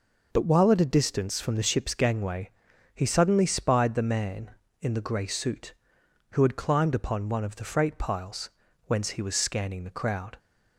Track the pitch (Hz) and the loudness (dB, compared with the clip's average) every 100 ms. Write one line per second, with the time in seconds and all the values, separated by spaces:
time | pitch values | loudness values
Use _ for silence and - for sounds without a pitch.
0 | _ _ _ - 165 160 196 202 151 151 | _ _ _ -4 2 4 6 4 4 4
1 | - - 95 - - 110 104 131 - - | 2 -4 -6 -4 -2 -2 0 -2 -2 0
2 | 123 110 98 90 104 _ _ _ _ - | 0 0 -2 -4 -8 _ _ _ _ -4
3 | 135 - 175 196 185 - - 123 120 117 | 0 4 4 4 4 0 2 4 4 0
4 | 113 113 101 101 110 - _ _ 127 113 | 0 0 -2 -6 -12 -16 _ _ -4 -2
5 | 107 110 98 - 131 - - _ _ _ | -2 -4 -4 -4 -4 -4 -12 _ _ _
6 | _ _ _ - 135 - - 147 160 123 | _ _ _ 2 4 2 0 2 2 0
7 | - 107 104 113 104 - 107 156 156 - | -2 -4 -2 -2 -4 -8 -4 0 0 -2
8 | - 95 92 - - _ _ _ _ 107 | -4 -4 -6 -12 -14 _ _ _ _ -2
9 | 104 - 98 - - 110 98 92 90 - | -2 -4 -4 -2 -2 -4 -6 -6 -10 -6
10 | 123 98 92 - _ _ _ | -4 -4 -8 -16 _ _ _